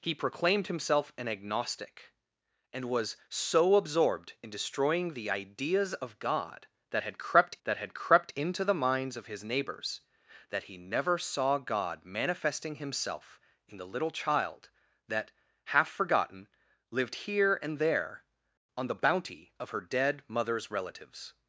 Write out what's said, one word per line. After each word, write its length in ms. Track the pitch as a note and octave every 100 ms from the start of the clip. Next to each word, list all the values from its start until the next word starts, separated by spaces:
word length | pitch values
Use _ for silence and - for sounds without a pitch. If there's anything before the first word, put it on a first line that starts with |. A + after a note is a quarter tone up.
He 140 | E3+
proclaimed 520 | D3+ C3 - E3+ G#3 F#3
himself 460 | E3+ - D3 D3 -
an 100 | A#2+
agnostic 840 | G#2 G2+ A2 A#2+ - - - - _ _ _ _ _ _
and 160 | C3 B2
was 280 | B2 G#2+ - _
so 460 | - - E3+ F3+
absorbed 580 | G3+ E3 D#3 C#3 F2 E2+ -
in 80 | A2+
destroying 640 | G#2 - - C#3 E3+ F3
the 160 | C3+ G#2
ideas 640 | G2 G2 G2+ C#3+ F#3+ G3
of 240 | F3+ B2 -
God 480 | A#2 D3 E2 - - _ _
that 140 | A2
had 160 | G#2 F#2+
crept 400 | - E3 F3+ -
that 140 | - G#2
had 160 | G2+
crept 400 | - - E3+ -
into 300 | - D#3+ F3+
the 80 | F#3+
minds 420 | F#3 B2+ C3 C3+
of 120 | A#2 G#2+
his 160 | G#2
neighbors 580 | G#2+ C3 - - - - _ _ _ - -
that 140 | G2+
he 140 | - F#2
never 400 | F2+ A#2 C#3 F3
saw 400 | - - C3+ C#3+
God 460 | B2+ A2 F2+ D#2+
manifesting 720 | F2 G2+ C#3 F3 D#3 - D#3
himself 640 | C3+ C#3+ C3 - D#2 - - _ _ _
in 80 | G2
the 100 | F#2
little 240 | A#2 D#3+
child 580 | D#3 - D3 F2+ E2+ - _ _ _ -
that, 240 | A2 - _ _ _
half 220 | - C#3+ D#3+
forgotten, 600 | - F3+ C#3 F2 F#2 G2+ _ _ _ _
lived 240 | A#2+ B2
here 440 | - - G3+ G3 G3
and 160 | D3+ D3
there 440 | D#3+ B2 E2 A2+ _ _ _ _ _ -
on 100 | B2+
the 80 |
bounty 580 | G2+ C#3 F3+ F3+ F#2+ - _
of 100 | B2
her 120 | G#2+
dead 420 | F2+ B2+ C#3 D3 _
mother's 420 | A2+ A2+ A#2 -
relatives. 680 | G#2 F2+ - C#2 - - _